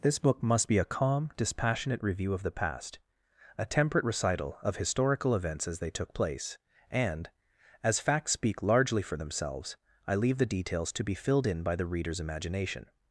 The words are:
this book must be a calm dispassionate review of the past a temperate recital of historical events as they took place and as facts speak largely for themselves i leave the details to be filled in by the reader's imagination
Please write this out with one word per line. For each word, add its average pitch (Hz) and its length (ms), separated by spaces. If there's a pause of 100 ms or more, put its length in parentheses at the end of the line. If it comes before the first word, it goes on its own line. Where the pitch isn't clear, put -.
this 147 180
book 135 220
must 117 300
be 107 80
a 90 80
calm 143 500
dispassionate 117 640
review 95 320
of 95 100
the 90 100
past - 460 (580)
a 98 80
temperate 151 400
recital 90 580
of 101 160
historical 131 580
events 82 320
as 85 120
they 82 100
took - 240
place - 460 (320)
and 85 400 (520)
as 113 160
facts - 340
speak - 280
largely 113 400
for 82 160
themselves 73 580 (320)
i 98 80
leave 123 220
the 131 80
details 90 480
to - 100
be 98 120
filled 135 320
in 85 160
by 87 120
the 90 120
reader's 85 340
imagination 80 680 (240)